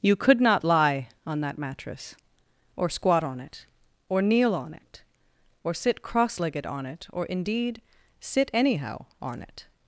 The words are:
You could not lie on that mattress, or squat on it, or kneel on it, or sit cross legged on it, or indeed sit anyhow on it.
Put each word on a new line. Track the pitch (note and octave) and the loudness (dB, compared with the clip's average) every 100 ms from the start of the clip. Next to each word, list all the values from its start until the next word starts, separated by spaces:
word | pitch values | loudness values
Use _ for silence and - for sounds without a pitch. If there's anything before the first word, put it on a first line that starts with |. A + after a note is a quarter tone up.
You | G3 | 4
could | G3+ - B3+ | 4 6 6
not | B3 G3+ | 6 2
lie | D#3+ E3 D3+ C#3 B2+ _ - | 4 4 4 2 -8 _ -6
on | D3+ | -4
that | D3 C#3+ | -4 -6
mattress, | C#3+ C3+ A#2 A2 - - _ _ _ _ _ | -8 -8 -12 -12 -16 -20 _ _ _ _ _
or | - F3+ | -4 -4
squat | - F#3+ E3+ | 0 2 2
on | D#3 B2+ | 2 -8
it, | C#3 - - _ _ _ _ | -12 -18 -20 _ _ _ _
or | F#3+ | 0
kneel | G3+ A#3 B3 | 4 4 4
on | F3 C#3+ | 0 -4
it, | - _ - _ _ _ _ _ _ | -14 _ -20 _ _ _ _ _ _
or | - | -6
sit | E3+ B3 - | -2 -2 -2
cross | - A#3 A#3 - | -2 0 0 0
legged | E3 D3 | -4 -4
on | E2 C#3 | -6 -8
it, | C3 D#3 - | -8 -12 -10
or | F3+ | -8
indeed | F3 F#3 F3+ A3+ A#3+ A#3 _ _ _ _ | -4 -4 -2 -2 -4 -8 _ _ _ _
sit | - C4+ C4+ | -4 0 0
anyhow | A#3 C4+ E3+ B2 - - _ | 2 2 2 -4 -10 -14 _
on | C3 A#2+ | -10 -10
it. | - - - _ | -12 -18 -20 _